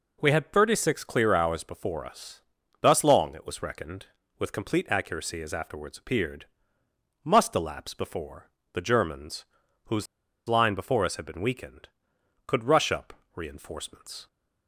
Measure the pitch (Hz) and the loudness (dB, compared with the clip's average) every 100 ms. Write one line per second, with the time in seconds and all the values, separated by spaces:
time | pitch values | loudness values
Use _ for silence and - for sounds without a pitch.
0 | _ _ 151 156 143 202 220 214 - 135 | _ _ 4 4 2 4 4 4 0 -2
1 | - 127 110 90 82 82 - 85 98 78 | -2 2 4 4 2 -2 -8 -8 -6 -6
2 | 64 - - - _ _ _ _ 127 151 | -10 -14 -18 -20 _ _ _ _ 4 6
3 | 147 123 73 76 - - 78 - 76 95 | 6 6 4 -6 -12 -8 -10 -10 -12 -12
4 | - _ _ _ 98 - 101 165 - 98 | -16 _ _ _ -6 -6 -2 -2 0 -2
5 | - 82 - 85 78 82 80 78 73 - | -2 -8 -6 -8 -8 -8 -8 -10 -14 -16
6 | - 123 78 73 - _ _ _ _ _ | -4 -2 -2 -6 -20 _ _ _ _ _
7 | _ _ 147 220 226 95 78 71 - - | _ _ 4 4 4 -2 -4 -8 -14 -10
8 | 95 95 71 78 _ _ _ - 90 120 | -8 -6 -10 -14 _ _ _ -8 0 2
9 | 87 69 78 - _ _ _ _ _ 107 | 2 -4 -12 -14 _ _ _ _ _ -6
10 | - _ _ _ - 113 113 95 - 120 | -6 _ _ _ 0 4 4 2 0 0
11 | 87 - 80 78 110 123 69 - - _ | 0 -2 -10 -4 -4 -4 -14 -20 -20 _
12 | _ _ _ _ - 123 113 151 - 78 | _ _ _ _ -4 -4 4 2 4 -4
13 | - - _ - 78 71 - 76 - - | -6 -20 _ -12 -10 -12 -14 -12 -12 -16
14 | - - - _ _ _ | -16 -16 -18 _ _ _